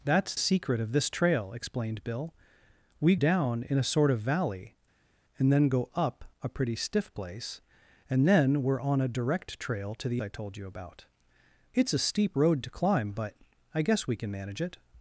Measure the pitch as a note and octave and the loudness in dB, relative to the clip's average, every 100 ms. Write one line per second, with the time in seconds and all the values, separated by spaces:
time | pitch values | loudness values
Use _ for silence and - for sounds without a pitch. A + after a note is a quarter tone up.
0 | C#3+ E3+ - - - F#3 - A#2 A2 C#3 | 2 0 0 -4 0 0 0 -2 0 0
1 | - - F3 C#3+ F#2+ A#2 - B2+ A2+ G#2+ | 0 0 2 2 -2 -10 -8 -6 -4 -6
2 | - A#2 D#3+ _ _ _ _ _ _ _ | -6 -6 -8 _ _ _ _ _ _ _
3 | D#3 F#3 D3 F#3 C3 A#2+ A#2+ C3+ B2+ D#3 | 2 4 4 2 0 -2 0 0 2 2
4 | D3 A#2 A2 D#3+ D3+ F#2+ G#2 _ _ _ | 4 2 0 0 -2 -4 -12 _ _ _
5 | _ _ _ _ C3 C#3+ C#3+ B2+ A#2+ - | _ _ _ _ 4 6 4 2 -2 -2
6 | D3 - - _ C3 - B2 A2+ - G#3 | -2 -4 -20 _ -8 -2 -2 -2 -2 -2
7 | - - F#2 G2 - - _ _ _ _ | -2 -10 -10 -10 -12 -14 _ _ _ _
8 | _ C3 D3+ G3 C3+ C#3+ C3 C3+ C3+ C#3 | _ 2 6 6 4 2 0 0 0 0
9 | C3 A#2+ A#2+ F3 - - - G#2+ G2 A2 | 0 -2 -2 -2 -4 -14 -6 -4 -4 -6
10 | B2 A#2+ G#2+ - G#2 G2 G2 F#2 F2+ - | -4 -4 -4 -8 -10 -10 -12 -10 -12 -16
11 | _ _ _ _ _ _ _ - B3+ C#3+ | _ _ _ _ _ _ _ 0 0 0
12 | - - G#3 C3+ D#3+ D3+ - - F3+ F#3 | 0 0 0 2 2 2 -4 -2 0 2
13 | G#2 G2+ G#2 _ - _ _ D#3 D#3 G#3+ | -2 -6 -8 _ -20 _ _ -2 0 2
14 | - A2+ G#2+ G2 G2 G2+ F3 - _ - | 2 0 -4 -6 -8 -6 -6 -8 _ -20